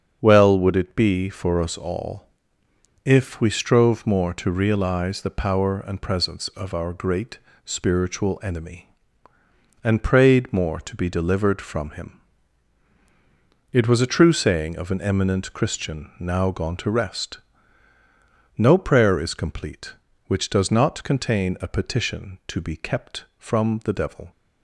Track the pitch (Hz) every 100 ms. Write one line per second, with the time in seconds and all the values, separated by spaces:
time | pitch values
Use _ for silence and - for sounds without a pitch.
0 | _ _ 110 104 101 95 92 92 90 -
1 | 107 92 95 - 87 87 85 - 87 87
2 | - 98 _ _ _ _ _ _ _ _
3 | 139 135 - - 113 - - 120 117 110
4 | - 98 87 87 101 90 98 101 92 90
5 | 90 98 98 - 101 95 98 98 - 95
6 | - 92 87 82 - - 95 85 85 87
7 | 95 90 120 - _ _ - - 101 90
8 | 90 - 101 92 98 85 85 87 _ _
9 | _ _ _ _ _ _ _ _ 117 110
10 | - 131 131 127 123 95 87 80 - -
11 | 90 87 85 95 104 98 - 80 76 -
12 | - _ _ _ _ _ _ _ _ _
13 | _ _ _ _ _ _ _ 131 113 120
14 | 127 - 170 156 - 85 78 82 87 95
15 | 101 98 95 95 - - - - - 78
16 | 73 _ 87 90 95 92 82 87 107 117
17 | 98 - - - _ _ _ _ _ _
18 | _ _ _ _ _ - 113 190 - 135
19 | 107 85 82 - 82 - 80 82 - -
20 | _ _ _ 95 - 101 95 110 147 -
21 | - 135 - 107 92 90 - - - 117
22 | - 82 90 92 - - 85 78 - 123
23 | _ - - _ - 110 110 110 110 95
24 | 76 - 87 _ _ _